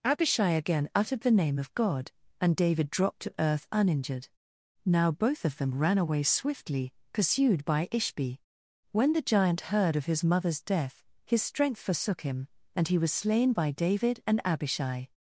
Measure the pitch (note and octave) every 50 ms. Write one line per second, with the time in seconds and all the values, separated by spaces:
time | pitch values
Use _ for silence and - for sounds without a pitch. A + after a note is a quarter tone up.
0 | - A#3+ D4 - E4+ - - - G#3 F3+ E3 D#3+ D#3 - E3 D3+ D3 - _ G3
1 | G#3+ - C4+ A3+ - B3+ A#3 G3+ D#3+ D3 C#3 C#3 C3+ - _ - A#3 G3+ D3+ C3
2 | B2+ - _ _ - - _ _ F3+ F3 D#3+ - F3+ E3+ E3+ D3+ D#3 C#3+ - -
3 | F#3 G3+ - _ - G3+ - - D#3+ D#3 D3+ D3 - _ - G#3+ G3+ F#3 D#3 C#3+
4 | B2+ - C3+ B2+ - _ _ _ _ _ _ _ _ _ _ _ _ F#3 F3 E3+
5 | E3+ E3+ D#3 - G#3+ B3+ D4 - - D#3 - - C#3+ C3+ B2+ C3+ D3+ E3+ G3+ G3+
6 | F3+ D3+ D#3 D3 C#3+ - - - - C#4+ C#4+ - - - C#3 C3+ C3 B2+ _ -
7 | - _ - - G3 - - C4+ C#4 C4 G3 C#3+ D3 - D3+ D3+ E3+ - - A#3
8 | - - - - C3+ B2+ C3 - _ _ _ _ _ _ _ _ _ _ - G#3
9 | B3+ D4 D#4 E4 - - A3+ G3+ F#3+ F3+ E3+ E3+ - - G3+ G#3+ G3 E3+ C#3+ D3+
10 | C#3 E3 D#3+ D3+ - E3 F3 F#3 E3+ F3 D#3 - _ - G3 E3+ C#3+ C3 - _
11 | _ - - - _ - A#3 A3 - - - - C#4+ C#4+ A#3 - - - E3+ -
12 | - - F#3 - - C#3 C3 C3 C3+ - - - - _ _ F3+ E3 D#3 F#3 E3
13 | D#3+ D#3+ - - - G#3+ G#3+ A#3 B3 B3+ A#3+ - D#3 D3 C#3+ - E3+ F3 G3+ G3+
14 | A#3+ A#3+ B3 - _ - G#3+ A3 - F#3 E3 C#3+ D#3 C#3 - - C#3 C3 B2+ B2+
15 | C3 - _ _ _ _